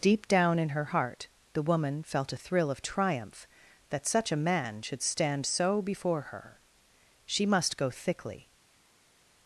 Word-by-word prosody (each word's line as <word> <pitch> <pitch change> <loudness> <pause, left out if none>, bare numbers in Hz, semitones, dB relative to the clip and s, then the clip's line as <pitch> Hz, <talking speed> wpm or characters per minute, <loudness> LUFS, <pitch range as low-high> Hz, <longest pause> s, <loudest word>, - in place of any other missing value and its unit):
Deep 215 +3 +4
down 175 -4 +5
in 160 -1 +1
her 150 +1 -2
heart, 125 -3 -2 0.3
the 155 - 0
woman 155 -2 +1
felt 140 -4 -3
a - - -6
thrill 170 +1 0
of 125 -5 -7
triumph 170 - -2 0.5
that 145 -1 -3
such 225 -3 +2
a 155 -2 0
man 150 -11 0
should 130 +4 -7
stand 145 -5 +1
so 190 - +2
before 180 -5 -2
her. - - -15 0.6
She 205 - +1
must 190 -5 +3
go 135 -2 -1
thickly. 165 +7 -6
160 Hz, 160 wpm, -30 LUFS, 140-185 Hz, 0.6 s, down